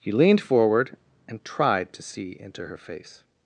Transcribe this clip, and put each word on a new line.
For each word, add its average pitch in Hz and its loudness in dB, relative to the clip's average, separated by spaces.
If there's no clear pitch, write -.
He 104 -6
leaned 185 4
forward, 117 2
and 113 -14
tried 101 -2
to - -20
see 92 -12
into 95 -14
her 87 -14
face. - -16